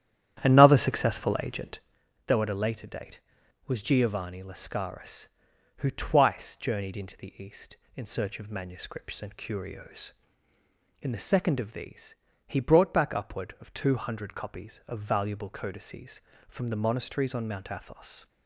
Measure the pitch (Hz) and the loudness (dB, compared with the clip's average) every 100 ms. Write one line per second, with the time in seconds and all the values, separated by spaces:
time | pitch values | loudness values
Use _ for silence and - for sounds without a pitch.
0 | _ _ _ - 135 131 143 143 - - | _ _ _ 0 8 12 12 12 6 2
1 | 117 - 110 101 - - - - _ _ | 0 0 0 -2 -4 -8 -10 -12 _ _
2 | _ _ - 120 107 98 110 113 101 - | _ _ 0 0 0 0 0 -2 -10 -12
3 | - - _ _ _ _ - 120 - 131 | -12 -18 _ _ _ _ -6 -4 2 4
4 | 120 101 90 92 95 92 - 107 92 - | 4 0 -6 -10 -8 -4 -2 -2 -4 -8
5 | - - - _ _ _ _ - 139 - | -14 -14 -16 _ _ _ _ -4 -4 -4
6 | - 151 131 - - - - 107 98 95 | 2 6 6 2 -8 -6 -4 -2 -4 -8
7 | 95 - 95 - 98 - - - _ - | -10 -12 -16 -14 -14 -12 -14 -16 _ -10
8 | 110 - 101 - 107 104 92 87 - - | -4 -2 -2 -6 -10 -8 -8 -10 -10 -10
9 | - - 101 - - 104 90 85 - - | -6 -6 -6 -10 -6 -6 -6 -12 -14 -14
10 | - _ _ _ _ _ _ _ _ _ | -16 _ _ _ _ _ _ _ _ _
11 | 135 113 - 190 - 127 107 - - - | -6 -2 2 4 2 0 -2 -8 -12 -12
12 | - - _ _ _ 135 123 160 190 175 | -14 -14 _ _ _ -4 6 6 6 2
13 | 147 113 - - 92 - - - 139 127 | 0 -2 -4 -10 -10 -12 -8 0 2 0
14 | - 110 104 - - 90 107 - - 113 | -2 -6 -8 -8 -10 -10 -14 -16 -10 -10
15 | 104 107 104 104 98 - 104 95 - - | 0 0 0 -4 -8 -6 -8 -6 -12 -12
16 | 123 - _ - - - 120 107 110 123 | -14 -16 _ -20 -16 -6 -4 0 0 0
17 | - - 135 123 110 98 - 95 - - | -2 -2 -2 -2 -4 -6 -8 -10 -10 -16
18 | - - - _ | -14 -16 -18 _